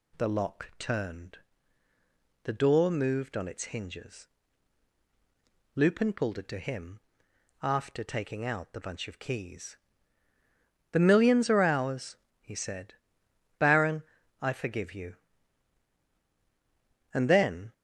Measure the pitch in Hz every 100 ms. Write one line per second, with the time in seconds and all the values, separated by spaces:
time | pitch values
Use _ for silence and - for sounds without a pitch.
0 | _ - 113 107 98 _ - - - 113
1 | 95 85 90 - _ _ _ _ _ _
2 | _ _ _ _ - 110 139 151 180 165
3 | 131 135 135 110 90 - - 120 95 87
4 | - - - _ _ _ _ _ _ _
5 | _ _ _ _ _ _ _ - 156 180
6 | 220 196 123 98 92 95 - 113 85 104
7 | _ _ _ _ _ _ 143 139 - -
8 | 107 117 101 107 120 107 82 113 95 90
9 | - - - 120 90 82 - - _ _
10 | _ _ _ _ _ _ _ _ _ 165
11 | 175 208 233 247 226 214 180 143 131 131
12 | - - _ _ - 101 - 95 98 -
13 | _ _ _ _ _ _ 147 151 156 156
14 | - _ _ _ 131 127 123 110 90 101
15 | 87 - _ _ _ _ _ _ _ _
16 | _ _ _ _ _ _ _ _ _ _
17 | _ 139 127 170 131 85 107 _